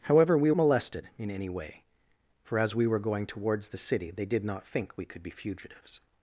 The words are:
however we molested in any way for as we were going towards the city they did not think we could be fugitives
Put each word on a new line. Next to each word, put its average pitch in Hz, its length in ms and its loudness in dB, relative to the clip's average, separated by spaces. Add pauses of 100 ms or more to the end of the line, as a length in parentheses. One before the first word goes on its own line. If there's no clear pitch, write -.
however 160 360 6
we 147 180 4
molested 143 520 2 (100)
in 107 120 -6
any 95 200 -6
way 85 340 -10 (580)
for - 160 -4
as 110 180 2
we 117 100 4
were 113 140 2
going 104 260 0
towards 104 440 -2
the 95 80 -10
city 90 320 -2
they 98 160 -6
did 104 180 0
not 98 240 -6
think - 300 -6
we 87 100 -8
could 85 180 -18
be 87 80 -10
fugitives - 720 -12 (200)